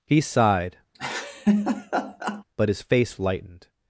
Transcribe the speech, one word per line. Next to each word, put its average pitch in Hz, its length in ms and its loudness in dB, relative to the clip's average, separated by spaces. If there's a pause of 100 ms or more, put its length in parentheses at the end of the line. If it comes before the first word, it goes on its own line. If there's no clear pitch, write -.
He 151 160 4
sighed, 101 560 2 (1800)
but 104 120 0
his 101 120 -2
face - 380 0
lightened. 95 500 -6 (200)